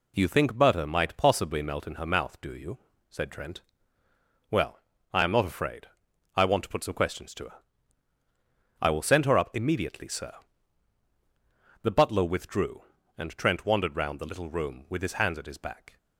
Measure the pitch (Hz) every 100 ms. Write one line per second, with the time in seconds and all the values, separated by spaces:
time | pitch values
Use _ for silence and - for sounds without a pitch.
0 | _ - 92 143 143 110 139 87 76 85
1 | 82 - 143 - 80 76 73 73 - 76
2 | 82 90 69 - 71 65 76 127 _ _
3 | _ - 71 - 71 - _ _ _ _
4 | _ _ _ _ _ 104 76 - _ _
5 | _ 95 85 113 92 - 67 60 - _
6 | _ _ _ - 95 95 - - - -
7 | 90 - - - - - _ _ _ _
8 | _ _ _ _ _ _ _ _ 80 78
9 | - 143 139 113 85 113 120 151 76 -
10 | - - - - _ _ _ _ _ _
11 | _ _ _ _ _ _ _ _ 113 98
12 | 151 104 87 90 - 104 92 - _ _
13 | _ - 85 - 120 90 - 107 90 73
14 | 73 71 76 85 85 80 76 65 - 90
15 | 90 - 104 78 73 71 - - - _
16 | _